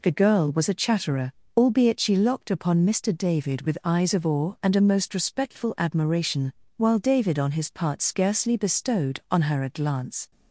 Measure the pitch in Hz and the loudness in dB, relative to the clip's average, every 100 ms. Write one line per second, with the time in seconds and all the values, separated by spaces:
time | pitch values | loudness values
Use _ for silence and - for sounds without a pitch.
0 | 185 151 202 208 151 151 160 190 - 214 | -2 2 4 4 2 0 -2 -2 0 -2
1 | - 135 131 - - - 254 226 240 226 | 0 -2 -4 -8 -2 2 2 4 2 2
2 | - 190 220 262 - 185 175 170 180 220 | 0 2 2 -2 -6 -4 2 2 2 0
3 | - 170 180 165 143 135 135 151 170 170 | -4 -2 0 0 -2 -4 -4 -4 -2 0
4 | 180 196 160 147 160 - 196 196 202 196 | 0 0 0 0 -2 -2 0 4 4 2
5 | - 190 - - 269 - 233 - 170 160 | -2 -6 -4 -4 -6 -4 -6 -2 -2 0
6 | 156 170 160 139 135 - - - 220 226 | 0 0 -2 -4 -4 -8 -20 -2 0 2
7 | 262 269 202 147 139 151 156 - 165 143 | 2 2 2 0 0 -2 -6 -4 -4 -2
8 | - - 190 214 233 233 196 - - 220 | -4 0 0 0 -2 0 0 -2 -2 0
9 | 135 135 _ 170 151 143 135 - 147 135 | -2 -4 _ 0 2 0 -2 -2 -2 -2
10 | 127 - - _ _ | -6 -10 -14 _ _